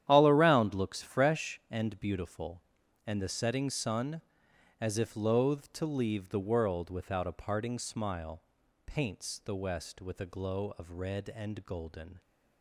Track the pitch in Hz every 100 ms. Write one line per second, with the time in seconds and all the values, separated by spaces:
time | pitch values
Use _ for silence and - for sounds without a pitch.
0 | - 143 151 143 165 135 104 95 95 -
1 | - - 143 156 - - _ 113 110 98
2 | 104 95 85 - 82 87 _ _ _ _
3 | - 104 95 - 117 131 139 - 123 113
4 | 135 160 _ _ _ _ _ _ 113 104
5 | 110 107 107 117 131 147 - - 160 139
6 | 117 107 92 104 95 117 107 87 85 90
7 | - 92 87 - - 107 120 120 - 113
8 | 104 87 80 80 _ _ _ _ - 151
9 | 123 90 - - - 98 95 87 - -
10 | 92 - 92 92 95 95 104 - 87 87
11 | 92 98 101 113 107 101 - 87 82 80
12 | 80 92 _ _ _ _